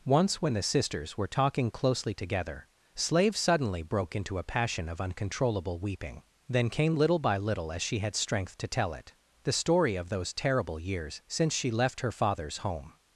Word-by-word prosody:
Once 155 +10 +4
when 160 -6 +2
the 100 -4 -1
sisters 75 -1 0
were 100 -4 -2
talking 135 -1 +2
closely 120 -1 0
together, - - -5 0.3
Slave 190 +6 +4
suddenly 125 - +2
broke 95 +1 -2
into 100 -2 -4
a - - -5
passion 115 -7 -1
of 85 - -8
uncontrollable 100 0 -2
weeping. 95 +1 -7 0.3
Then 120 -2 +2
came 155 +4 +3
little 160 +4 +5
by 100 -9 +2
little 100 -6 -3
as 85 +2 -3
she 120 - -1
had 105 -1 -3
strength 95 -1 -1
to - - -5
tell - - -1
it, - - -16 0.3
the - - +1
story 165 - +4
of 90 -1 -6
those 90 -3 -3
terrible 130 - 0
years 85 -3 -6
since 160 -2 +1
she 135 - +1
left 125 +2 +1
her - - -1
father's - - -1
home. - - -6
110 Hz, 185 wpm, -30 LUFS, 95-135 Hz, 0.3 s, little